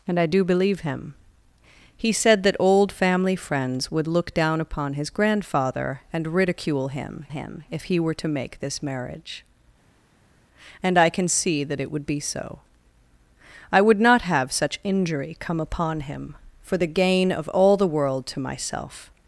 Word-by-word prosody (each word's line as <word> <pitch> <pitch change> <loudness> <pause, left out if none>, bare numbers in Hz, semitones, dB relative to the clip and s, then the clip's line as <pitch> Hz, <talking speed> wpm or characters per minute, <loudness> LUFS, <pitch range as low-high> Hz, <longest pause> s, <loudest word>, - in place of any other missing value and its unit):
And 175 -2 0
I 170 - +4
do 190 +4 +3
believe 190 +1 +1
him. 150 0 -7 0.8
He 230 -1 0
said 215 0 +5
that 200 -2 +4
old 195 +1 +5
family 185 0 +1
friends 130 -6 -4
would 160 0 -2
look 170 +1 -1
down 160 -1 +1
upon 145 -3 -5
his 145 +1 -5
grandfather 150 - -1
and 160 -1 -5
ridicule 175 -7 0
him 140 +3 -10
him 155 +2 -12
if 160 - -8
he 185 -2 0
were 160 -1 -1
to 160 - -6
make 140 -5 -6
this 140 +2 -6
marriage. 130 -4 -9 1.4
And 185 -1 +1
I 165 -1 +7
can 180 +2 -2
see 165 -3 +2
that 140 0 -5
it 135 - -6
would 150 -1 -6
be 145 -1 -3
so. 145 - -7 1.1
I 190 - +7
would 220 +1 +6
not 240 +1 +7
have 145 -7 0
such 150 -1 -1
injury 165 -6 -2
come 170 -2 -5
upon 160 0 -4
him 70 - -11 0.3
for 190 - -2
the 180 -1 0
gain 185 +2 +2
of 160 -4 -5
all 195 +1 +5
the 200 -1 +3
world 140 -5 -2
to - - -7
myself. 135 - -8
165 Hz, 170 wpm, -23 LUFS, 145-185 Hz, 1.4 s, I